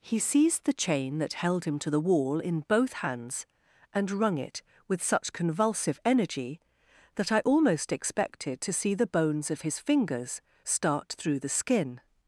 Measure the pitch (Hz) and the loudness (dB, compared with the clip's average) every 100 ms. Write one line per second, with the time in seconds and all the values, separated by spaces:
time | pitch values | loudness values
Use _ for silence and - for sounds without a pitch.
0 | - 226 - 285 320 - - - - 143 | -2 -2 2 4 4 2 -2 -2 0 0
1 | 131 151 156 - 175 180 170 147 156 147 | 0 -2 -4 -2 0 0 0 -2 0 0
2 | 165 170 135 156 180 165 - 165 254 - | 4 2 2 -2 -2 -4 2 2 2 -2
3 | 143 123 120 - - _ _ _ _ 202 | -6 -6 -8 -10 -12 _ _ _ _ -2
4 | 196 196 220 160 123 - _ _ _ 185 | -2 0 0 0 -4 -12 _ _ _ -4
5 | - - - - 170 160 220 214 - 139 | 0 0 -2 -2 -2 2 0 0 -4 -2
6 | - 262 185 - 123 156 _ _ _ _ | 2 2 2 -4 -8 -10 _ _ _ _
7 | _ - 196 220 - 294 294 160 - 156 | _ -6 0 2 4 4 6 2 0 -4
8 | - - - - - 127 - 180 202 196 | -4 -2 -4 -4 -8 -6 -4 -2 0 0
9 | 240 170 160 151 147 156 156 - - 294 | 0 2 2 0 -2 -4 -4 -6 2 2
10 | 190 123 123 - _ _ - - 165 143 | 2 -2 -6 -12 _ _ -6 0 0 0
11 | - - 165 139 139 - - 240 139 123 | -4 -6 -2 -2 -2 -4 0 0 0 -8
12 | _ _ | _ _